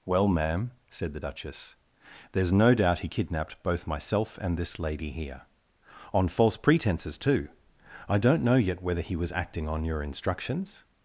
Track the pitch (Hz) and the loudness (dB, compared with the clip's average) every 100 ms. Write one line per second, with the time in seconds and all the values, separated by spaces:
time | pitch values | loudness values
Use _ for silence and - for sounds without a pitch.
0 | - 92 101 85 78 85 123 - _ - | 2 2 4 4 2 0 -4 -10 _ -8
1 | 87 73 73 - 76 - - - _ _ | -6 -6 -10 -10 -12 -12 -16 -18 _ _
2 | - - - 95 90 98 113 120 90 87 | -20 -20 -4 0 4 6 6 6 4 2
3 | 85 - 85 80 78 - 95 87 - 76 | -2 -4 -2 -4 -6 -6 -2 -2 -2 -4
4 | - 104 110 - 92 85 85 - 80 76 | 0 0 -2 -4 -4 -2 -4 -4 -4 -4
5 | 76 69 73 67 - _ _ _ _ - | -6 -6 -8 -10 -18 _ _ _ _ -20
6 | - 98 92 - 113 - - 165 110 85 | -2 0 2 4 2 4 2 4 2 0
7 | 78 - 135 127 73 - _ _ - - | -4 -4 0 0 -2 -14 _ _ -20 -20
8 | - 104 120 160 120 127 95 87 90 85 | -2 2 4 4 4 4 4 0 -2 -2
9 | 82 82 85 80 87 85 78 78 80 78 | -2 -2 -2 -4 -6 -6 -4 -2 -2 -2
10 | 73 67 - 90 - 151 190 - _ _ | -4 -4 -4 -4 -4 -4 -6 -12 _ _